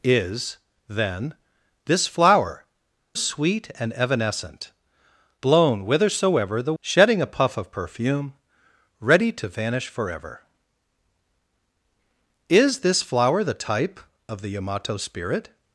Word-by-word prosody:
Is, 120 -3 0 0.3
then, 110 - -4 0.5
this - - +3
flower, - - +4 0.5
sweet 185 +9 -1
and 115 -2 -4
evanescent, 120 -5 -3 0.7
blown 140 -5 +4
whithersoever 155 - +1
the 155 +5 -2
shedding 200 +1 +5
a 140 - -1
puff - - -1
of - - -8
perfume, 140 +3 -4 0.6
ready 175 - +4
to 110 - -8
vanish 115 +7 -4
forever, - - -8 2.1
is 265 0 +5
this 185 0 +3
flower 125 - +1
the - - -3
type - - -4 0.3
of 110 -3 -11
the 105 - -8
Yamato 100 +2 -6
spirit? 100 - -6
125 Hz, 105 wpm, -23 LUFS, 110-170 Hz, 2.1 s, shedding